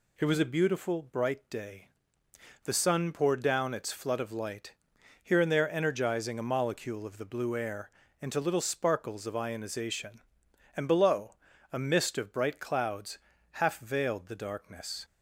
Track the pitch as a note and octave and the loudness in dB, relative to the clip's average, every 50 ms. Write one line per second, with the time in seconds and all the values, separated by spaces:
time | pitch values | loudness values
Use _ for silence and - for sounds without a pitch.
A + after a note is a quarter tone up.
0 | _ _ _ - D#3 D3+ D#3 D3+ D#3 B2+ B2+ D#3+ F3+ G3 F#3+ - - F#3 F3 E3 | _ _ _ -2 2 2 4 2 2 0 2 2 2 2 2 -2 -2 -2 -2 -2
1 | D3+ B2+ - B2+ B2 B2+ C#3 C3+ _ _ - A2+ G#2 G2+ G2 G2 - _ _ _ | -4 -6 0 0 2 2 0 -4 _ _ -8 -8 -8 -10 -14 -18 -20 _ _ _
2 | _ _ _ _ _ _ _ - - - - _ _ - B2+ - - F3+ E3+ E3+ | _ _ _ _ _ _ _ -20 -20 -20 -20 _ _ -2 -2 2 4 4 4 4
3 | E3+ E3+ D#3+ - D3 C#3+ C3+ C3 C3 C#3+ C3 C3 C3 C3 B2+ G2+ - - - - | 2 -2 0 2 4 4 4 4 2 2 2 2 0 -2 -4 -6 -6 -8 -10 -6
4 | - C#3 B2 B2 B2 G#2+ A2+ A2+ A2 G#2+ G2+ G#2 - - - _ _ _ _ _ | -2 -2 0 0 -2 -4 -4 -6 -6 -6 -8 -10 -16 -20 -20 _ _ _ _ _
5 | _ - - _ _ - F3+ F3 E3+ D#3+ D#3 D#3 D#3 D3 D3+ D#3+ D#3 D#3 C#3 B2 | _ -20 -20 _ _ 4 6 6 6 6 6 4 4 4 0 0 0 0 2 2
6 | B2+ A#2 A#2 A#2 A2 A#2+ A#2 A2+ A2+ A#2+ B2+ C3 B2 A#2 G#2+ - - B2+ A2+ G#2+ | 2 2 2 0 -2 -4 -4 -4 -2 0 2 2 2 0 -2 -4 -6 -6 -6 -6
7 | G#2 G#2 G2 G#2+ G#2+ G2 A#2 A#2+ B2 A#2+ A#2 A#2 A#2 A2 G#2 G2+ G#2 - _ _ | -8 -10 -10 -10 -12 -8 -4 -2 -2 0 0 -2 -2 -2 -4 -6 -10 -14 _ _
8 | _ _ _ _ C#3+ C#3 - D3 C#3+ E3+ F3 F3 - - - _ - E3+ D#3+ - | _ _ _ _ -8 -4 -2 0 0 2 0 0 0 -2 -4 _ 2 2 2 2
9 | - A#2 G#2+ G#2 G2+ A2+ G#2 A#2 A#2 A#2 A#2 A2 G#2+ G2+ - A#2+ A2+ A#2 - - | -2 -8 -10 -6 -8 -4 -4 -2 -4 -4 -4 -6 -8 -6 -6 -4 -4 -4 -6 -6
10 | - G#2 G#2+ - _ _ _ _ _ _ _ _ _ _ _ - C#3+ C#3 E3 F3 | -8 -12 -16 -20 _ _ _ _ _ _ _ _ _ _ _ -6 2 4 4 6
11 | F#3+ F#3+ D3 G2+ G#2+ A2 - _ _ _ _ _ _ _ - B2+ C3+ C3+ D#3 F3+ | 6 4 4 2 -2 -10 -20 _ _ _ _ _ _ _ -6 -4 0 2 2 2
12 | - - - C3+ A2 G2+ - B2+ B2 D3 - - - - D3 C3 A#2+ A2 G#2 G2+ | 2 2 -4 -4 -6 -4 -2 0 0 0 -2 -6 -6 -2 -2 0 0 -2 -4 -6
13 | G#2 - - - _ _ _ _ _ _ - - E3 D#3+ - - A#2+ A2 C3 C#3 | -10 -14 -14 -14 _ _ _ _ _ _ -2 0 0 0 0 -2 -8 -4 -2 0
14 | C#3 B2+ A2 G2 F2+ F#2 A2+ G2+ G#2+ G2+ G2+ G2+ _ _ F#2+ E2+ - - - - | 0 0 -2 -4 -6 -10 -10 -6 -6 -6 -6 -6 _ _ -18 -14 -12 -10 -10 -12
15 | - _ _ _ | -12 _ _ _